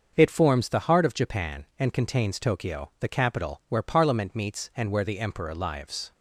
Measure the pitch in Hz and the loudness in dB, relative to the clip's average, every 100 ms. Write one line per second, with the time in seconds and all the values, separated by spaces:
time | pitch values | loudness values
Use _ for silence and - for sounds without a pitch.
0 | _ - 160 - 156 127 - 110 - 175 | _ 6 6 8 4 4 2 -2 4 4
1 | 156 - 127 104 80 71 - _ 131 - | 4 0 -2 -2 -4 -8 -16 _ -2 0
2 | 120 131 104 - 127 95 92 76 71 _ | -2 0 -2 -2 -2 -2 -4 -8 -10 _
3 | 123 - 123 - 80 69 _ 113 - 160 | -6 0 -2 -2 -8 -10 _ -4 0 2
4 | 156 117 98 113 104 - - - 107 104 | 2 0 -2 -4 -6 -8 -12 -6 -2 -2
5 | 101 98 110 - 80 82 90 73 71 - | -2 -4 -6 -6 -8 -4 -6 -6 -10 -12
6 | - _ | -12 _